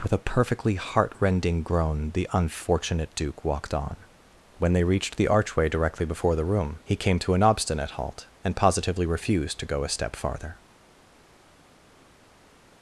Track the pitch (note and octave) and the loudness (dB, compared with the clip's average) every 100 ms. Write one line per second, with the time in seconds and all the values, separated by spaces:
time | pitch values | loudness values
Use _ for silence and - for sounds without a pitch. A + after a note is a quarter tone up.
0 | - G2+ - - B2 A#2+ A2+ F#2 - A2 | 0 -2 0 0 2 0 0 -2 0 2
1 | G#2+ - G2 F#2 F2 E2+ D#2 F2 D#2+ D2+ | 2 2 2 4 2 0 0 0 2 0
2 | D#2 F#2 F2+ F#2 E2+ - - E2+ - E2+ | -2 -2 0 0 0 -2 0 0 0 -4
3 | D#2 - D2+ - D#2+ D2 - D2 C#2+ - | -4 -4 -6 -4 -4 -4 -4 -4 -4 -10
4 | - - - - - - F2 F2+ F2 F#2+ | -16 -20 -20 -20 -20 -2 2 4 4 2
5 | - - G#2 G#2+ - - D#2+ D#2+ D#2+ - | 0 -2 2 4 2 0 0 2 0 0
6 | D#2 D#2 F2 D#2+ D#2+ G2+ D2+ D#2+ - G#2 | -6 0 0 0 0 0 -2 -6 -4 -2
7 | - F2 - F2+ G#2+ G#2+ - D#2 C#2 - | 2 2 2 4 4 4 -2 -4 -4 -6
8 | C2 - - - F#2+ F2 G2 F2+ F#2 F2+ | -8 -10 -20 -6 -4 2 2 2 -2 -2
9 | E2+ E2 - F#2+ C#2 - - C#2+ C#2 - | -2 -2 0 0 -2 -6 -4 -4 -4 -4
10 | A#1+ - D2 - D#2+ - - _ - - | -6 -4 -6 -6 -10 -14 -20 _ -20 -20
11 | - - - - _ - _ _ - - | -20 -20 -20 -20 _ -20 _ _ -20 -20
12 | - _ - _ - _ _ _ | -20 _ -20 _ -20 _ _ _